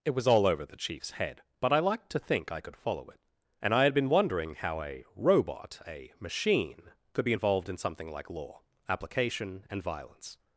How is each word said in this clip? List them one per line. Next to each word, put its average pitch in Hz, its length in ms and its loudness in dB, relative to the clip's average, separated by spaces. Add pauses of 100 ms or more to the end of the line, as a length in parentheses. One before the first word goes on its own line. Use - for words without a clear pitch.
It 135 120 0
was 123 120 2
all 107 200 8
over 76 180 2
the 67 120 -18
Chief's - 340 -8
head, - 320 -6 (160)
but 127 120 2
I 147 60 6
liked 196 340 0
to 147 80 -2
think 110 320 -2
I 80 100 -6
could - 160 -14
follow 82 320 -4
it. - 100 -20 (420)
And 104 140 0
I 131 80 6
had 143 100 4
been 139 160 2
wondering 98 460 2
how 80 260 -4
a 69 220 -8 (120)
robot 104 720 0
a 73 320 -12
machine 104 640 -2 (300)
could 123 120 -2
be 117 100 2
involved 98 360 2
in 92 100 -6
something 82 340 -6
like 73 180 -10
law 78 320 -10 (260)
application 98 840 -2
and 101 120 -4
violence. 76 560 -10 (180)